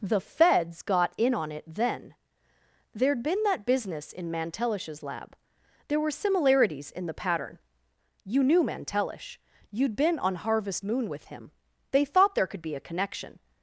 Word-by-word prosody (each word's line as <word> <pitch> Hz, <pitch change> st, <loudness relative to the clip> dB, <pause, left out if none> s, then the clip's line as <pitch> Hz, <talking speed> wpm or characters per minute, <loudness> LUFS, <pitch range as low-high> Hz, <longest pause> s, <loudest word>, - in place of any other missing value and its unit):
"The 205 Hz, 0 st, +1 dB
Feds 185 Hz, -, +3 dB
got 180 Hz, -3 st, +1 dB
in 245 Hz, +3 st, +3 dB
on 155 Hz, -9 st, -3 dB
it 150 Hz, 0 st, -8 dB
then. 220 Hz, +10 st, -3 dB, 0.8 s
There'd 255 Hz, +3 st, +1 dB
been 350 Hz, -, 0 dB
that 390 Hz, -, +1 dB
business 200 Hz, -, -1 dB
in 170 Hz, -2 st, -7 dB
Mantelish's 165 Hz, 0 st, -4 dB
lab. -, -, -9 dB, 0.5 s
There 300 Hz, 0 st, +1 dB
were 305 Hz, 0 st, 0 dB
similarities 270 Hz, -, +2 dB
in 180 Hz, 0 st, -7 dB
the 160 Hz, -, -5 dB
pattern. 175 Hz, -1 st, -3 dB, 0.7 s
You 260 Hz, +8 st, +2 dB
knew 330 Hz, +6 st, +5 dB
Mantelish. -, -, -4 dB, 0.3 s
You'd 235 Hz, +1 st, -1 dB
been 320 Hz, +6 st, +2 dB
on 185 Hz, -7 st, 0 dB
Harvest 205 Hz, 0 st, -2 dB
Moon 230 Hz, +4 st, -1 dB
with -, -, -8 dB
him. -, -, -15 dB, 0.4 s
They 275 Hz, +2 st, +4 dB
thought 380 Hz, +7 st, +5 dB
there 190 Hz, -, +2 dB
could 195 Hz, -2 st, -10 dB
be 160 Hz, -2 st, -5 dB
a 135 Hz, -, -7 dB
connection." 190 Hz, +4 st, -5 dB
215 Hz, 165 wpm, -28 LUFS, 175-275 Hz, 0.8 s, knew